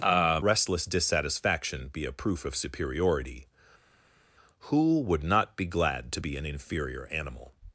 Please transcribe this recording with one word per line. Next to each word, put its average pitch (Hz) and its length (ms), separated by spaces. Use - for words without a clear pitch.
"Ah, 87 360
restless 95 460
dissatisfaction 80 1000
be 73 180
a 64 60
proof 92 320
of - 120
superiority, 73 920
who 156 340
would 87 220
not 98 320
be 95 100
glad 76 460
to - 100
be 69 200
an 76 80
inferior 71 600
animal? 67 440